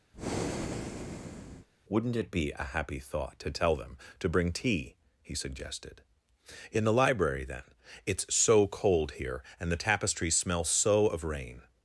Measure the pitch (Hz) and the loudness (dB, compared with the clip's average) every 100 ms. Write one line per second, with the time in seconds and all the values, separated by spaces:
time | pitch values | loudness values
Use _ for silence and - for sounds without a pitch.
0 | _ - - - - - - - - - | _ -10 -6 -4 -4 -4 -6 -6 -8 -10
1 | - - - - - - - _ - 104 | -10 -10 -12 -14 -16 -18 -20 _ 4 4
2 | 120 117 - 90 71 - 67 80 - 71 | 4 0 0 0 0 -2 -4 -2 -2 -6
3 | - 76 65 - - - 85 73 62 62 | -6 -6 -6 -6 -8 0 2 2 -2 -14
4 | - - 90 87 87 85 131 90 64 _ | -20 -4 0 2 2 0 0 0 -4 _
5 | _ _ - 71 69 67 - - 71 - | _ _ -10 -8 -8 -10 -10 -12 -14 -18
6 | _ _ _ _ - - - 110 110 113 | _ _ _ _ -20 -20 -4 2 4 4
7 | 135 117 80 67 65 65 - _ - - | 4 4 0 0 -6 -10 -12 _ -20 -10
8 | - 95 - - - 107 98 - 104 85 | -4 -4 -2 2 6 6 6 2 4 4
9 | 76 - 65 64 - - 85 82 - 101 | 2 -4 -8 -8 -12 -8 -4 -2 0 0
10 | 101 - 82 - 92 85 85 - 110 104 | 0 -2 0 0 0 -2 0 2 4 4
11 | 104 80 82 73 60 62 _ _ | 4 0 -4 -6 -8 -14 _ _